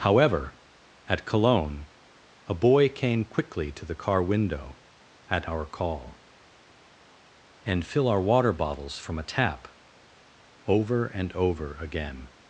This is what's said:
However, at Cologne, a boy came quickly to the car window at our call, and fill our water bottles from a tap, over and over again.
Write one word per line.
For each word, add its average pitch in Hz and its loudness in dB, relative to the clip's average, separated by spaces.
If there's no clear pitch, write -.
However, 101 4
at 92 -2
Cologne, 87 2
a 98 -2
boy 131 4
came 117 0
quickly 90 -4
to - -14
the 82 -8
car 95 0
window 90 -2
at 87 -2
our 80 -4
call, 80 -6
and 90 0
fill 135 -2
our 104 2
water 117 4
bottles 71 -4
from 82 -6
a 73 -6
tap, 92 -2
over 110 2
and 92 -4
over 80 -2
again. 73 -8